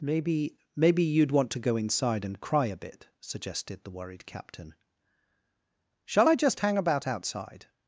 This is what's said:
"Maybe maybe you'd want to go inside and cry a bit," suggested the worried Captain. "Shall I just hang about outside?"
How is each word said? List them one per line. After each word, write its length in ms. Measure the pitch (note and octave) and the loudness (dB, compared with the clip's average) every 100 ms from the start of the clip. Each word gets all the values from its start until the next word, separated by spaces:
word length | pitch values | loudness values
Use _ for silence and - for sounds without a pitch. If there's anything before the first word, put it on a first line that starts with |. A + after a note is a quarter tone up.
"Maybe 560 | C#3+ D#3+ D#3 D#3 D3 _ _ | -2 -2 0 -2 -2 _ _
maybe 280 | - E3 E3+ | 4 4 6
you'd 280 | E3 D3+ C#3+ | 4 4 6
want 200 | C#3 B2+ | 4 2
to 80 | B2 | -2
go 180 | A#2 A2+ | 0 0
inside 480 | G#2+ - B2 A2 | 0 0 0 0
and 160 | G2 G2+ | -2 -8
cry 240 | - D3+ | 0 0
a 100 | A#2+ | 0
bit," 320 | F#2 F2 - - _ | -4 -10 -14 -20 _
suggested 640 | - G2 F#2+ F2 - F#2+ | -12 -10 -8 -10 -10 -12
the 80 | G2 | -12
worried 340 | F#2 F2+ F#2 | -12 -12 -14
Captain. 480 | - - - - D#2+ - _ _ _ _ _ _ _ _ _ _ _ _ | -14 -14 -14 -16 -16 -18 _ _ _ _ _ _ _ _ _ _ _ _
"Shall 260 | - G3+ B3+ | -2 2 4
I 80 | |
just 260 | D4 C#4+ - | 4 2 0
hang 160 | G#3 G3+ | 0 0
about 280 | F3 C#3+ | 0 -2
outside?" 640 | C3+ G#2+ - G2+ - F#2+ - _ | -2 -6 -6 -8 -10 -16 -20 _